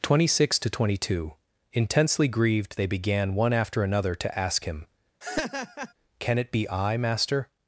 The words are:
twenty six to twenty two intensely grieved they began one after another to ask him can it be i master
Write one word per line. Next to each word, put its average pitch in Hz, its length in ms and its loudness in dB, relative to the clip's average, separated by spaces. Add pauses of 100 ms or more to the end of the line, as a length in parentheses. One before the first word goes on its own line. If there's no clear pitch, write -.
twenty 156 380 4
six - 200 2
to - 100 -2
twenty 104 440 0
two 80 220 -4 (380)
intensely 151 540 2
grieved 110 520 0
they 101 80 0
began 98 500 0
one 113 160 2
after 117 320 0
another 98 320 0
to - 240 -6
ask 92 260 -2
him 78 220 -8 (1300)
can 120 180 0
it 123 140 -4
be 107 160 0
i 98 300 -2
master 120 500 -2 (200)